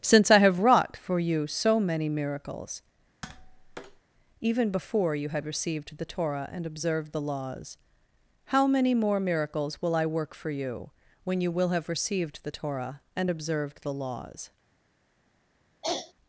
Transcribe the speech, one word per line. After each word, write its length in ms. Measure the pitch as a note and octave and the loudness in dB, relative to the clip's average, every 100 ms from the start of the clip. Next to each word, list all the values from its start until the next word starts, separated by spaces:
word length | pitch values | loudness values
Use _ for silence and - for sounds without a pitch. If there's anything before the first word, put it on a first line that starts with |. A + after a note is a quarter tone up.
Since 280 | - A3 G3+ | 8 6 8
I 80 | G#3+ | 8
have 220 | G3+ F3+ | 8 6
wrought 360 | A3+ A3+ - | 6 6 4
for 240 | - - F3+ | -8 -4 -2
you 260 | E3+ D#3+ | 0 0
so 360 | D3+ - A3 A3 | -2 0 2 4
many 260 | F#3+ D#3+ D#3 | 2 0 0
miracles, 760 | D3+ C#3+ C#3+ - - - - _ _ _ _ - - - - - - - - _ _ _ _ | -2 -2 -6 -8 -10 -10 -12 _ _ _ _ -16 -14 -20 -20 -18 -18 -18 -20 _ _ _ _
even 300 | A3+ A#3 A3 | -2 2 0
before 440 | F#3 - A3 F3 | 0 -2 0 2
you 140 | D3+ C#3+ | 0 -2
had 180 | D3+ D3 | -4 -4
received 520 | D#3 F3 D#3 D3 D3+ | -4 -4 -4 -8 -10
the 60 | |
Torah 440 | E3 - D#3+ C#3+ C#3 | -8 -4 -2 -2 -6
and 140 | F3 E3 | -8 -8
observed 460 | D#3 D#3+ D#3+ D3+ | -4 -2 -2 -4
the 80 | D#3 | -6
laws, 580 | D3 C#3 C3 B2+ - - _ _ _ _ _ _ - | -4 -4 -6 -10 -12 -18 _ _ _ _ _ _ 0
how 200 | C4+ C4+ | 4 4
many 260 | C4+ B3+ | 4 4
more 280 | A#3+ G#3 G3+ | 4 2 2
miracles 600 | F#3+ E3 D3+ D#3 D3 - | 0 0 0 -2 -4 -2
will 140 | F3 | 0
I 100 | E3 | 2
work 300 | D#3+ D#3+ D3+ | 0 0 -4
for 160 | - D#3+ | -8 -6
you, 400 | C#3 C3+ G#2+ - _ _ _ | -4 -4 -6 -10 _ _ _
when 180 | - F#3 | -4 0
you 120 | F3 | 0
will 160 | E3+ F3+ | 0 0
have 200 | F3 D3+ | 0 -2
received 520 | E3 - G3 D#3+ - | -4 -2 -2 -2 -6
the 80 | D3+ | -10
Torah 540 | - D3+ C3+ B2 C#3+ _ | -6 -6 -4 -6 -10 _
and 160 | - F#3 | -4 -2
observed 540 | E3 D#3 D3+ D3 - | -2 -4 -4 -4 -6
the 120 | D3 | -8
laws! 580 | C#3 C3 B2 - - - _ _ _ _ _ _ _ _ _ _ _ _ _ E4 - - _ | -4 -6 -6 -10 -14 -16 _ _ _ _ _ _ _ _ _ _ _ _ _ -4 -4 -6 _